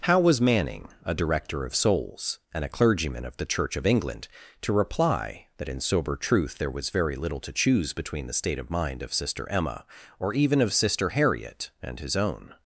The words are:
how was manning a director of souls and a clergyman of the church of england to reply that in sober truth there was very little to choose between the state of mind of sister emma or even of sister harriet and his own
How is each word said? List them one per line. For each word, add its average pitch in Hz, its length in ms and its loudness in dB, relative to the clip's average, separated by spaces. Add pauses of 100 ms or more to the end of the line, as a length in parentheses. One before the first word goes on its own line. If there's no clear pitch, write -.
how 180 140 6
was 165 220 6
manning 78 480 2 (160)
a 87 80 -2
director 78 500 0
of 64 120 -8
souls 73 640 0 (160)
and 76 100 -2
a 71 40 -6
clergyman 82 540 2
of 62 140 -10
the 76 80 -4
church - 320 -2
of 69 80 -6
england 78 420 2 (340)
to - 120 -2
reply 101 720 0 (120)
that - 120 -6
in 65 100 -6
sober 73 360 0
truth 80 420 0
there 71 140 -2
was 71 180 -6
very 80 260 0
little 73 240 -4
to - 120 -10
choose 98 420 2
between 73 320 -6
the 60 80 -8
state 78 240 -2
of 62 140 -8
mind 71 320 -2
of 60 100 -8
sister - 340 -6
emma 78 380 -2 (320)
or 98 160 -4
even 139 260 4
of 113 140 2
sister 101 360 0
harriet 85 600 -2 (120)
and - 180 -10
his - 160 -6
own 90 380 -4 (200)